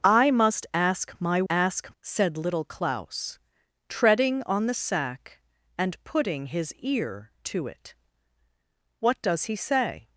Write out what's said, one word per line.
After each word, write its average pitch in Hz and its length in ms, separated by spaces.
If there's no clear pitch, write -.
'I 233 280
must 220 420
ask 180 460
my 175 300
ask,' 180 400
said 175 340
Little 160 280
Klaus, - 720
treading 254 560
on 208 220
the 247 80
sack - 680
and 185 260
putting 151 440
his 160 320
ear 127 500
to 160 240
it. - 260
'What 240 240
does 170 240
he 220 120
say? 202 600